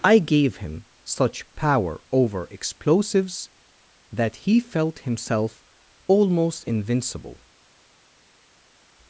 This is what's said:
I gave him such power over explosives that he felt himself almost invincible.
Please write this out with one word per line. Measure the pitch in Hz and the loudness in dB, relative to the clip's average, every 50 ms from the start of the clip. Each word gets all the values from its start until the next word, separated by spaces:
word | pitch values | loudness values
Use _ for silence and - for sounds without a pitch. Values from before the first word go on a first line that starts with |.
| - | 6
I | 185 220 | 6 6
gave | 220 165 - 156 147 147 127 - | 4 4 4 2 4 4 2 -2
him | - 92 78 78 82 - _ _ _ _ | -4 -10 -8 -10 -10 -14 _ _ _ _
such | - - - 139 - - - - _ _ | -12 -2 -2 -2 -2 -2 -8 -16 _ _
power | - 156 151 143 123 95 85 - - _ _ | -4 0 0 2 2 0 -2 -6 -8 _ _
over | - 131 127 113 101 92 85 - | 2 2 2 2 0 -6 -8 -10
explosives | - - - - - _ - 143 160 202 208 - - 190 190 185 185 - - - _ _ _ _ _ _ _ _ _ _ _ _ - | -12 -10 -10 -10 -10 _ 0 2 2 2 2 0 0 0 0 0 -10 -14 -14 -16 _ _ _ _ _ _ _ _ _ _ _ _ -4
that | 104 117 110 - - - | -2 -2 -2 -2 -4 0
he | 190 214 240 | 2 2 2
felt | 233 - - 160 160 160 160 - | 2 0 -2 -2 -2 -2 -4 -6
himself | - 127 117 - - - 120 110 110 110 - _ _ _ _ _ _ _ _ _ _ | -6 -6 -6 -6 -4 -2 -2 0 0 -2 -6 _ _ _ _ _ _ _ _ _ _
almost | - 190 208 208 190 180 170 165 165 160 - - | 2 4 4 4 2 2 0 0 -2 -4 -6 -6
invincible. | - 117 110 101 104 120 127 123 - - - - 60 62 - _ _ _ _ _ _ _ _ _ _ _ _ _ _ _ _ _ _ _ _ _ _ _ _ _ _ _ _ _ _ _ _ _ | -4 -4 -4 -2 -2 -2 -2 -2 -6 -10 -12 -14 -14 -18 -18 _ _ _ _ _ _ _ _ _ _ _ _ _ _ _ _ _ _ _ _ _ _ _ _ _ _ _ _ _ _ _ _ _